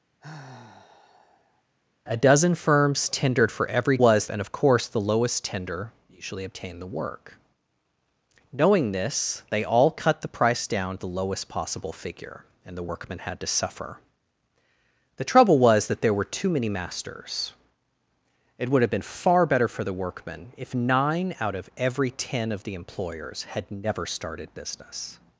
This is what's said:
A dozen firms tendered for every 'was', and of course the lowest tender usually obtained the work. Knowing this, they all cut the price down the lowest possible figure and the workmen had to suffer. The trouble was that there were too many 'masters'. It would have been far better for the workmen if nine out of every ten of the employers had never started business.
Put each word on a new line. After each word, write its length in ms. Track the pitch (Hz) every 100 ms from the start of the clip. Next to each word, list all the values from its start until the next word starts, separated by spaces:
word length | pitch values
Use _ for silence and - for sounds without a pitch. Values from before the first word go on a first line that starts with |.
| _ _ 143 156 135 123 117 98 - - _ _ _ _ _ _ _ _ _ _ -
A 60 |
dozen 400 | 117 135 147 175
firms 540 | 170 - 147 143 139 -
tendered 420 | - 156 123 113
for 160 | - -
every 300 | 120 131 127
'was', 300 | 120 107 -
and 120 | 101
of 100 | 95
course 340 | - 147 120
the 140 | - 117
lowest 460 | 101 110 120 -
tender 480 | - 101 92 85 113 _ _
usually 300 | - - 98
obtained 380 | 92 - 92 87
the 60 | 90
work. 500 | 143 113 - - - _ _ _ _ _ _ _ _ _ _ _
Knowing 400 | 127 165 202 117
this, 520 | 95 104 - - - _
they 140 | 107
all 280 | 90 117 147
cut 300 | - 165 151
the 60 | -
price 400 | - 120 117 -
down 300 | 104 92 92
the 120 | 95
lowest 420 | 90 95 95 -
possible 420 | 92 82 90 90
figure 540 | - 90 - - - _ _ 90
and 120 | 90
the 140 | 87
workmen 300 | 85 - -
had 200 | - 90
to 80 | -
suffer. 500 | - - - - - _ _ _ _ _ _ _ _ _ _ _ -
The 80 |
trouble 320 | 135 254 220 147
was 300 | 123 107 -
that 140 | 113
there 120 | -
were 120 | 101
too 260 | 98 - 196
many 180 | 160 113
'masters'. 840 | 98 87 - - - - - - - _ _ _ _ _ _ _ _ _ -
It 100 | 127
would 140 | 139
have 80 | 113
been 100 | 104
far 460 | - - 185 180 165
better 200 | 131 113
for 160 | -
the 100 | 101
workmen 600 | 92 90 - - 80 101 -
if 180 | 127
nine 580 | 127 120 131 143 165 185 -
out 140 | 107
of 120 | 92 - -
every 340 | 127 127 131
ten 400 | - - 123 113
of 120 | 104
the 120 | -
employers 680 | 95 90 - 87 82 71 - -
had 160 | - 98
never 340 | 101 104 98
started 480 | 85 - 82 80 -
business. 680 | - - - - - - - _